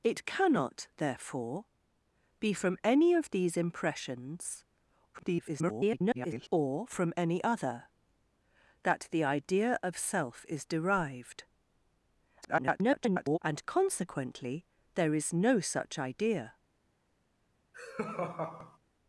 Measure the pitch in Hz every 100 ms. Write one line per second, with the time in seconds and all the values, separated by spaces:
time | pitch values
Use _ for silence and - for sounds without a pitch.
0 | 226 - - - 381 214 131 - - -
1 | 147 123 - 135 117 156 - _ _ _
2 | _ _ _ _ 214 185 185 185 202 269
3 | 339 349 - 190 180 175 170 - 165 -
4 | - 123 127 170 - - _ _ _ _
5 | _ - - 170 - 147 160 107 202 220
6 | 185 240 123 117 - 180 139 143 247 -
7 | 170 170 170 175 226 233 135 120 - _
8 | _ _ _ _ _ _ _ _ 190 156
9 | - 165 143 143 - 190 233 247 185 -
10 | - 196 131 - - 156 - 165 170 196
11 | 151 127 120 - - _ _ _ _ _
12 | _ _ _ _ - - 131 143 214 285
13 | 233 180 - 156 156 151 - 359 381 -
14 | 175 - 127 - 131 147 _ _ _ -
15 | 160 156 - 165 220 247 - 147 - -
16 | 131 127 220 190 110 - _ _ _ _
17 | _ _ _ _ _ _ _ - 494 -
18 | 208 - 165 - 156 - - _ _ _